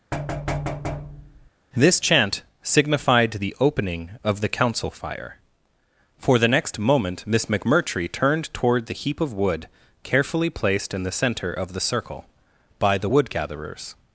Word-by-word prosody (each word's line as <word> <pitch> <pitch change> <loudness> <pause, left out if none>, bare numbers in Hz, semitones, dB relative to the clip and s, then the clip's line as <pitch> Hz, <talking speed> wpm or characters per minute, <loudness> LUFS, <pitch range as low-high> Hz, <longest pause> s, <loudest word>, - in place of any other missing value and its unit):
This - - +6
chant - - +4 0.2
signified 140 -6 +4
the 100 -3 -5
opening 90 - 0
of 105 -1 -1
the 105 - 0
Council 120 +1 0
Fire. - - -10 0.8
For 130 - +4
the 115 0 +5
next 135 -4 +1
moment 105 -7 +1
Miss 115 +1 +1
McMurtry 95 -4 0
turned 150 +4 0
toward 120 -1 +1
the - - -6
heap 145 +3 -5
of 155 -8 -2
wood 95 -5 -2 0.3
carefully 165 +5 +1
placed 100 -10 -2
in 95 - -4
the 95 0 -5
center 105 -7 -1
of 90 +1 -7
the 95 - -5
circle, 85 - -3 0.5
by 100 -1 +4
the 95 - -3
wood 135 -5 +3
gatherers. - - -7
115 Hz, 140 wpm, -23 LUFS, 95-135 Hz, 0.8 s, This